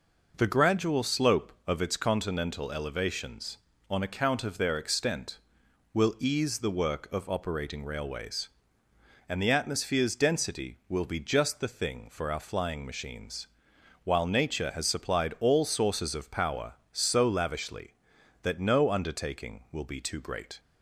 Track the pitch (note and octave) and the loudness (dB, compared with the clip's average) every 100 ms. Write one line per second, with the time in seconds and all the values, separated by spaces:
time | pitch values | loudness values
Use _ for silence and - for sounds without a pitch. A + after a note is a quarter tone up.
0 | _ _ _ - A#2 B2 D#3 F#3+ E3+ C#3+ | _ _ _ -2 2 6 6 4 2 0
1 | A#2+ - B2+ F#2 - - - E2+ F2+ - | 0 4 6 6 2 -10 -2 0 0 0
2 | A#2 G#2+ G2+ F2+ E2+ E2 C#2 D2+ D2+ D#2 | 2 2 0 -2 -2 -4 -4 -4 -4 0
3 | F#2 - C2 A1+ - - _ _ _ G2 | -2 -2 -8 -10 -12 -14 _ _ _ -2
4 | F#2+ - C#3 B2+ A2 F#2 F2+ D#2 - - | -2 -2 0 0 -4 0 0 0 -2 -2
5 | B2 D2+ - - _ _ _ _ _ A2 | -2 -4 -8 -16 _ _ _ _ _ 2
6 | A2 - C3 D3 D3+ A#2+ A2 F2+ E2 D2 | 2 2 0 0 0 0 -2 2 0 0
7 | - G2 F#2 F#2 F2+ D#2+ D2 D2 C#2+ D2 | -4 -6 -2 -4 -2 -4 -4 -8 -6 -6
8 | C#2+ B1 A1+ - - _ _ _ _ _ | -6 -8 -8 -8 -10 _ _ _ _ _
9 | _ - - F2+ G2+ C#3 C#3+ C#3+ - C3+ | _ -20 -6 0 4 2 2 -4 0 2
10 | B2 - C#3+ E3 - - C2 A#1+ _ F2+ | 2 4 2 4 -2 -4 -10 -10 _ -2
11 | E2+ E2+ C#2+ C3+ D3 - B2+ - E2 B1+ | 0 -4 2 2 2 -2 -8 -4 -6 -6
12 | A1 - D#2 D2+ - G2+ F2 D2+ C2+ - | -14 -6 -4 -4 -4 -2 -2 -4 -8 -10
13 | C#2 A#1+ G#1 - - _ _ _ - _ | -10 -12 -12 -14 -14 _ _ _ -20 _
14 | - F2 E2+ G#2+ D3 - D2+ E2 D#2 F2+ | 2 2 4 2 2 0 -4 -2 -2 -2
15 | - F2+ E2 - A#2 D3 D3+ - G#2+ - | 2 2 2 2 4 4 4 2 0 0
16 | E2 D2+ - - E2+ C2 A#1 - _ - | -4 -4 -6 -2 0 -2 -8 -12 _ -4
17 | - B2 B2 F#2+ E2+ - - G#1+ G1+ _ | 0 4 4 2 0 -4 -8 -10 -14 _
18 | _ _ _ _ F2+ E2+ F#2+ C3 C#3+ G2 | _ _ _ _ -2 0 4 4 4 2
19 | E2 D2+ D2 C#2 A#1+ G#1+ - D#2 C#2 C2+ | -2 -4 -6 -6 -12 -14 -10 -8 -6 -6
20 | - D#2+ C#2 A1+ - - _ _ | -6 -8 -6 -8 -8 -18 _ _